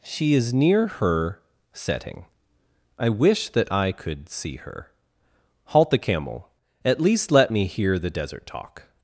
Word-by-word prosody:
"She 150 Hz, -2 st, -1 dB
is 120 Hz, -3 st, +1 dB
near 185 Hz, +12 st, +4 dB
her 85 Hz, -, -2 dB, 0.3 s
setting." -, -, -7 dB, 0.7 s
"I 115 Hz, -, 0 dB
wish 155 Hz, -, +2 dB
that 115 Hz, -, -1 dB
I 95 Hz, -1 st, +1 dB
could 75 Hz, -5 st, -10 dB
see -, -, -8 dB
her. -, -, -15 dB, 0.8 s
Halt 155 Hz, +1 st, +4 dB
the 135 Hz, -, +4 dB
camel. 80 Hz, -, -5 dB, 0.3 s
At 130 Hz, +4 st, +2 dB
least 210 Hz, +2 st, +2 dB
let 135 Hz, -5 st, +6 dB
me 105 Hz, -3 st, 0 dB
hear 95 Hz, -1 st, -1 dB
the 90 Hz, 0 st, -5 dB
desert -, -, -8 dB
talk." -, -, -15 dB
115 Hz, 155 wpm, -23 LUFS, 95-155 Hz, 0.8 s, let